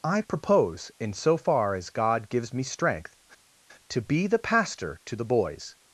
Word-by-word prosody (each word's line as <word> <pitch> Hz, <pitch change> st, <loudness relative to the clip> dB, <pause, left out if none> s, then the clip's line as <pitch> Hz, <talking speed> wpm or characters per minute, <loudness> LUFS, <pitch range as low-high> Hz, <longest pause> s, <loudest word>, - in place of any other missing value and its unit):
I 205 Hz, +2 st, +2 dB
propose, 85 Hz, -, +1 dB
in 110 Hz, -2 st, -5 dB
so 160 Hz, -, +3 dB
far 100 Hz, -10 st, +2 dB
as 90 Hz, -1 st, -8 dB
God 110 Hz, -1 st, +1 dB
gives 120 Hz, -1 st, -3 dB
me 130 Hz, +1 st, -2 dB
strength, 130 Hz, -, -2 dB, 0.7 s
to 125 Hz, -, -1 dB
be 150 Hz, -, +1 dB
the 230 Hz, +2 st, +3 dB
pastor 225 Hz, -3 st, 0 dB
to 120 Hz, -, -7 dB
the 115 Hz, -, -5 dB
boys." 120 Hz, +1 st, -1 dB
120 Hz, 170 wpm, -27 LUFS, 110-165 Hz, 0.7 s, so